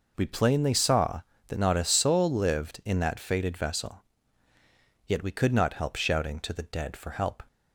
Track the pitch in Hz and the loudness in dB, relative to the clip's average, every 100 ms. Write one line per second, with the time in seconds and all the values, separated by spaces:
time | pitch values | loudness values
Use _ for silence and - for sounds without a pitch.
0 | _ - 95 - 117 143 143 123 - 127 | _ -4 -4 2 4 4 2 2 4 4
1 | 85 85 - _ _ - 98 87 85 - | 2 -2 -12 _ _ 0 2 2 2 2
2 | 139 175 175 123 95 78 78 - - 92 | 4 2 2 2 2 0 -4 -10 -2 0
3 | 80 - - 92 92 87 76 - - - | 0 -2 -2 -2 0 -4 -4 -4 -8 -14
4 | _ _ _ _ _ _ _ _ _ _ | _ _ _ _ _ _ _ _ _ _
5 | - 92 95 - 127 120 80 - 73 - | -4 -2 -2 0 2 4 2 0 -6 -4
6 | - 80 73 76 - 82 80 82 73 - | 0 0 -2 -6 -8 -8 -8 -6 -8 -10
7 | - - 95 - - _ _ | -12 -4 -4 -4 -20 _ _